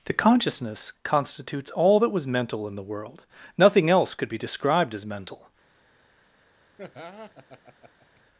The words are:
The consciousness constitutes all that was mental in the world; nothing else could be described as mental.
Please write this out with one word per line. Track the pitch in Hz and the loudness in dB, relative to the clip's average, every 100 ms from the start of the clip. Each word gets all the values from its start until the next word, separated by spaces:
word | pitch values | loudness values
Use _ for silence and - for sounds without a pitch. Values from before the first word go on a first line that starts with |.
The | - | -2
consciousness | - 214 247 160 - 117 107 - - | 2 4 4 2 -4 -8 -8 -12 -12
constitutes | - 147 139 - 127 143 - | -2 -2 -2 -8 -10 -8 -8
all | - 175 208 | 2 4 4
that | 233 | 2
was | 196 | -2
mental | 131 123 123 110 104 | -2 -2 -2 -6 -8
in | |
the | 101 | -10
world; | 98 104 107 - _ - - - | -10 -10 -12 -18 _ -20 -14 6
nothing | 196 202 160 | 6 8 4
else | 185 123 | 4 2
could | - 117 | -4 -6
be | 110 | -6
described | 117 - 139 165 151 | -6 -2 0 0 0
as | 107 | -6
mental. | 104 101 95 - - _ _ _ _ _ _ _ _ _ _ _ _ - 185 135 170 202 220 - _ 127 - _ 117 _ _ _ _ | -10 -12 -12 -18 -20 _ _ _ _ _ _ _ _ _ _ _ _ -20 -18 -16 -18 -18 -20 -20 _ -20 -20 _ -20 _ _ _ _